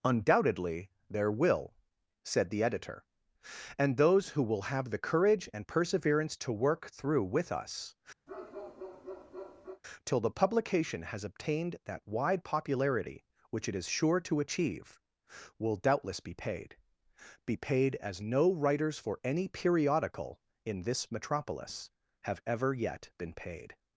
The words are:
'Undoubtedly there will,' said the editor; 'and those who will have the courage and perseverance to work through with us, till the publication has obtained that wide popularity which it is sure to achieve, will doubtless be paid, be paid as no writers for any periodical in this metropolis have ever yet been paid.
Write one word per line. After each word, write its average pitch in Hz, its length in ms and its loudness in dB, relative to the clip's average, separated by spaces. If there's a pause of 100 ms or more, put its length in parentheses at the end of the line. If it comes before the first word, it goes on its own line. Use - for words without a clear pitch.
'Undoubtedly 101 840 4 (220)
there 104 200 2
will,' 107 460 2 (460)
said 98 260 2
the 104 140 0
editor; - 420 -2 (720)
'and 139 200 4
those 180 320 6
who 147 120 0
will 107 220 0
have 131 260 -2
the 104 80 -2
courage 190 560 2
and 104 140 -6
perseverance 156 720 2
to - 140 -4
work 131 380 0
through 139 340 0
with 113 280 0
us, - 420 -6 (2000)
till 127 160 0
the 107 100 0
publication 190 680 0
has 98 240 -8
obtained 160 520 -4 (100)
that 95 200 -10
wide 143 380 0
popularity 131 800 -2 (240)
which 110 220 -4
it 98 40 -6
is 92 140 -4
sure 165 320 2
to 160 200 0
achieve, - 600 -4 (580)
will 110 180 0
doubtless - 440 0
be 87 140 -12
paid, - 420 -8 (680)
be 113 100 0
paid 135 380 2
as 95 260 -8
no 131 320 4
writers 147 460 2
for - 260 -4
any 165 240 0
periodical 143 960 0 (240)
in 101 160 -2
this - 280 -4
metropolis 113 800 -6 (340)
have 101 220 -4
ever 123 280 0
yet 110 420 -4
been 87 160 -8
paid. - 460 -14 (180)